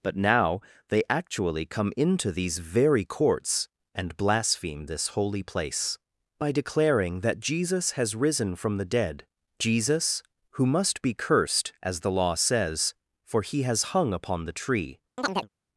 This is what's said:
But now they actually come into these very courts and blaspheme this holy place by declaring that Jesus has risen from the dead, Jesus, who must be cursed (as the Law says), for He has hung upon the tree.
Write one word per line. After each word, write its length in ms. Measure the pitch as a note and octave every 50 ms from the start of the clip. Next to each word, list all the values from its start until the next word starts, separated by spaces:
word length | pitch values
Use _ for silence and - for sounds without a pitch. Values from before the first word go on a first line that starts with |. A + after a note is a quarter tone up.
| -
But 120 | G2 -
now 460 | F#2+ G2 G#2 A#2 A#2+ G2+ E2 F2 G2+ - - - - _ _
they 140 | A2 G#2+ - -
actually 560 | C3 D#3+ F#3 _ - - G2 E2+ D#2 D#2 D#2+
come 280 | - - A2+ G#2 G2+ -
into 360 | - D3 F3 F#3+ F3+ - G#2+
these 260 | D#2+ F2 F2+ F2+ E2
very 480 | F2+ E2+ D#2+ F2 A#2 C3+ D#3 D3 A2+ F#2
courts 640 | _ - - D#3 B2+ F2 - - - - - - _ _ _ _ _ _
and 240 | - F#2 E2 D#2
blaspheme 680 | - G2+ G2+ G#2 A2+ A2 - - - - E2 D2 D2 D#2
this 240 | D2 D#2+ D2+ - -
holy 340 | - G#2+ G2+ G2+ G2 G2+ F#2
place 540 | - - F#2+ E2 C#2 - - - - - - _ _ _ _ _ _ _ _
by 140 | D3+ D3
declaring 680 | C3+ D3 C3+ - - D#3 D#3 D#3 C#3+ A2 F#2 E2+ F2 F#2
that 200 | F#2 A2+ - -
Jesus 520 | - - D3+ E3+ F3+ E3+ F#3 F#3 E3+ -
has 220 | - - B2 G#2 G#2+
risen 400 | A2 C3+ D#3 D3+ - A2+ F#2+ F2
from 220 | - - A2 G#2
the 80 | G2 G2
dead, 400 | F2+ B2 A#2+ G#2+ E2 D2+ D2 - _ _ _ _ _ _ _
Jesus, 640 | - A2+ A2+ A#2 G#2+ B2 D3+ D#3+ - - - - - _ _ _ _ _
who 140 | - - C3
must 380 | B2+ C3+ F3 G3 - - -
be 100 | - C3
cursed 600 | G#2 - - - D#3+ A#2 E2 - - - - - _ _
(as 180 | - F#2 F#2 E2+
the 100 | - G2+
Law 240 | F#2+ F#2+ F2+ F2 E2+
says), 600 | - - - B2+ A2+ G2 D#2+ D#2+ D2+ - - - _ _ _ _ _ _
for 160 | - - A2+
He 220 | G#2 - - C#3+
has 320 | C3 B2+ A#2 - - - -
hung 180 | F#3+ F3 A#2+
upon 320 | F#2 E2+ - - F#2+ E2+ E2
the 80 | D#2+
tree. 480 | - - - - C3 G#2+ D#2+ C2 C2 _ _ _ _ - C4 A#3+ F#3 F#3 - G#2 _ _ _ _ _